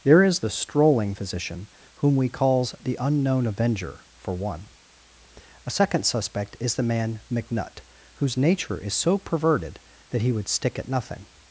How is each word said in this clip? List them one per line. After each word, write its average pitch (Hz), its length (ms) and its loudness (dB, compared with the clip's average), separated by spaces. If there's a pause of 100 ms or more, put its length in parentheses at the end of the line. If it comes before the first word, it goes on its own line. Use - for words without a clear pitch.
"There 160 200 8
is 190 160 2
the 110 120 -2
strolling 127 640 2
physician, 92 560 -8 (280)
whom 143 200 4
we 131 120 2
calls 127 540 0
the 127 180 -4
Unknown 135 460 0
Avenger, 104 580 -2 (120)
for - 180 -6
one. 95 320 -6 (1000)
A - 60 -10
second 170 340 0
suspect - 560 -4
is 117 140 -4
the 127 80 -4
man 113 380 -2 (100)
McNutt, 117 480 -4 (380)
whose 135 200 -2
nature 139 420 0
is 95 160 -6
so 190 240 0
perverted 147 640 0 (300)
that 113 120 0
he 123 100 2
would 107 160 -2
stick - 300 -2
at - 100 -8
nothing. 123 380 -6 (240)